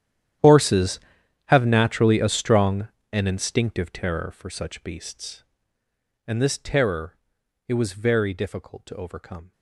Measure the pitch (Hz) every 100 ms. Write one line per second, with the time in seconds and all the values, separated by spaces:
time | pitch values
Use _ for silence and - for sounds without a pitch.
0 | _ _ _ _ 151 147 - 98 92 -
1 | _ _ _ _ - 143 120 113 113 -
2 | 113 110 110 - - 110 98 98 107 _
3 | _ 107 98 92 - - 117 117 107 -
4 | 92 82 85 - 92 - 82 - 87 85
5 | - - - - _ _ _ _ _ _
6 | _ _ - 113 139 - - 143 117 82
7 | 80 _ _ _ _ _ - 120 107 95
8 | 117 117 101 90 101 98 - - - -
9 | 90 - - 87 90 _